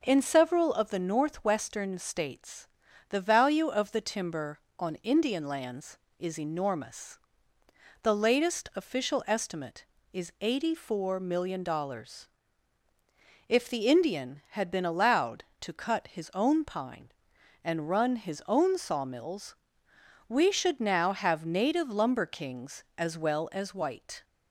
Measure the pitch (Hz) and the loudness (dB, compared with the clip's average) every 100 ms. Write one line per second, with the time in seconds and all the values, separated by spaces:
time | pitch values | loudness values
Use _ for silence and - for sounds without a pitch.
0 | - 269 - 320 320 349 330 226 208 196 | 4 4 6 6 8 4 4 2 0 -2
1 | 180 220 294 - 214 214 - 214 196 185 | 0 2 0 0 0 0 0 -6 -4 -6
2 | - - 147 - - - - _ _ - | -6 -4 -4 -6 -18 -20 -20 _ _ -20
3 | _ 202 185 220 269 302 320 208 202 220 | _ -4 4 6 6 4 2 0 -2 -4
4 | - 208 175 165 147 151 _ - 170 156 | -4 -6 -4 -4 -6 -10 _ -8 -6 -6
5 | 208 294 311 185 143 139 123 123 - - | 2 2 4 -2 -4 -4 -6 -10 -14 -20
6 | _ _ 170 156 151 165 196 175 120 - | _ _ -8 -6 -6 -2 -2 -2 -6 -14
7 | - - _ _ _ _ _ _ - - | -18 -20 _ _ _ _ _ _ -20 -2
8 | 226 208 220 262 339 - - - - 254 | 0 4 4 4 2 -2 -8 -12 -4 -4
9 | - 277 - 220 - 165 131 - _ _ | 0 -2 0 -2 -2 -8 -10 -14 _ _
10 | _ 185 170 _ 208 262 320 320 - 208 | _ -8 -8 _ -2 0 -2 -4 -4 -2
11 | 190 185 185 175 185 185 175 156 139 120 | -2 -2 -2 -2 -2 -4 -2 -2 -4 -8
12 | 110 - - _ _ _ _ _ _ _ | -12 -20 -20 _ _ _ _ _ _ _
13 | _ _ _ _ _ 240 240 240 214 330 | _ _ _ _ _ 0 0 -2 4 6
14 | 330 160 123 147 _ 214 180 190 180 165 | 4 -2 -6 -14 _ -6 -2 0 -2 2
15 | 226 208 120 113 - _ - - - 220 | 4 4 0 -8 -20 _ -14 -10 -4 -4
16 | - - 156 185 233 311 294 170 131 - | -4 -12 -8 0 2 2 -2 -8 -10 -14
17 | 117 _ _ _ _ _ 170 165 151 196 | -20 _ _ _ _ _ -4 -4 0 2
18 | 254 240 185 147 - 240 370 370 - 147 | 2 0 -4 -8 0 4 4 0 -2 -4
19 | 135 123 123 196 - - _ _ _ _ | -4 -8 -8 -10 -12 -20 _ _ _ _
20 | - - _ 240 359 392 359 285 214 185 | -20 -20 _ 2 4 4 0 0 0 2
21 | 175 190 196 156 160 175 262 339 285 208 | 2 2 0 0 0 0 2 0 -2 0
22 | 226 240 170 - 143 127 127 - _ - | 2 2 -2 -6 -10 -10 -12 -16 _ -6
23 | 170 160 156 151 165 190 196 190 151 117 | -4 -2 -2 0 -2 -6 -8 -4 -6 -6
24 | - - _ _ _ | -14 -18 _ _ _